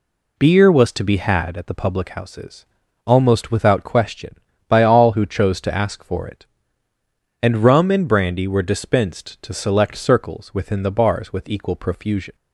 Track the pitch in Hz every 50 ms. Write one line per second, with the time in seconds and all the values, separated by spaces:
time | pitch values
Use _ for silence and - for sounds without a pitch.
0 | _ _ _ _ _ _ _ _ 135 156 175 190 196 196 170 135 120 - - -
1 | 98 95 101 95 - - 98 87 - - 92 95 - - 92 - - 98 92 95
2 | 92 - - 95 92 - - - - - - - _ _ _ _ _ _ _ _
3 | _ 113 123 131 131 127 117 - - - 117 107 - 107 98 92 - - - 120
4 | 107 - - - - - - _ _ _ _ _ _ _ 113 113 113 107 113 120
5 | 120 117 104 110 104 - - - 104 95 92 - - 87 80 95 101 101 - _
6 | - _ 95 85 87 - - _ - _ _ _ _ _ _ _ _ _ _ _
7 | _ _ _ _ _ _ _ _ - 120 117 110 107 123 131 156 180 190 196 196
8 | 185 120 107 101 92 87 87 90 92 98 95 98 92 90 101 - - _ - 131
9 | 110 90 80 - - - - _ - - - - - 107 98 104 104 - - -
10 | - - 131 113 - - 82 - - - - 98 87 - 107 98 95 98 98 113
11 | 117 107 87 85 - - - 98 - - 104 101 - - 90 - - 92 95 _
12 | - 107 104 98 - - _ _ _ _